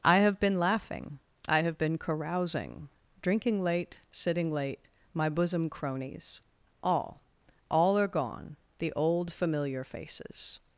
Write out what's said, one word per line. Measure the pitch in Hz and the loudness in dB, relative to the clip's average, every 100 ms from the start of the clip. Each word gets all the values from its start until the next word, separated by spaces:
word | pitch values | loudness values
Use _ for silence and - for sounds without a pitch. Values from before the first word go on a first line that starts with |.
I | 165 185 | 6 8
have | 208 196 | 6 4
been | 202 185 | 2 2
laughing, | 175 220 - - - 143 _ _ - | 2 0 -4 -10 -10 -14 _ _ 0
I | 156 | 2
have | 165 160 | 2 0
been | 156 160 | 0 0
carousing, | - 156 156 180 175 143 69 60 147 _ _ _ | -2 -4 -2 -2 -2 -2 -6 -10 -16 _ _ _
Drinking | 180 214 247 208 | 0 2 2 0
late, | 180 175 175 - _ | 0 0 -4 -14 _
sitting | - 180 165 165 | -4 0 0 0
late, | 151 139 - - _ _ | -2 -4 -6 -16 _ _
my | 165 156 | -2 0
bosom | 156 175 170 160 | 2 2 2 -2
cronies; | - 139 131 135 - - - _ _ _ _ | -4 -6 -4 -8 -6 -8 -8 _ _ _ _
All, | 185 160 - - _ _ _ _ _ | 0 0 -2 -12 _ _ _ _ _
all | 160 180 202 | 4 4 4
are | 196 | 2
gone, | 180 120 - - 151 _ _ | 0 -2 -6 -14 -16 _ _
the | 165 | -4
old | - 160 170 175 | 2 2 2 -2
familiar | - 170 147 143 131 | -2 0 0 -2 -4
faces. | 135 - - - - - - - _ | -8 -12 -10 -10 -10 -8 -6 -8 _